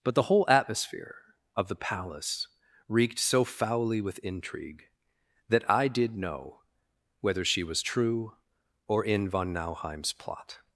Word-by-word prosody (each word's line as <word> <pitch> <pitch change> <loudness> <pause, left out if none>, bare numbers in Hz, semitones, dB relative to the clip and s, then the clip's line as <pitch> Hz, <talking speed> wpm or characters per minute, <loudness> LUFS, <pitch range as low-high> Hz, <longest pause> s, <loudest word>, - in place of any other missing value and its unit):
But 125 - 0
the - - +6
whole 200 0 +5
atmosphere 135 +1 +3 0.4
of - - 0
the - - -5
palace - - -4 0.4
reeked 120 +2 +2
so 130 -1 +5
foully 115 -2 -1
with 100 -2 -6
intrigue 95 -3 -9 0.6
that 115 +1 +3
I 135 - +6
did 120 -3 0
know 95 -3 -8 0.6
whether 95 -1 0
she 90 - +3
was 80 -1 0
true 115 -2 -1 0.5
or 105 +1 +1
in 100 -2 +1
von 90 -1 -2
Nauheim's 85 -2 -4
plot. - - -12
110 Hz, 140 wpm, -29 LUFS, 95-120 Hz, 0.6 s, the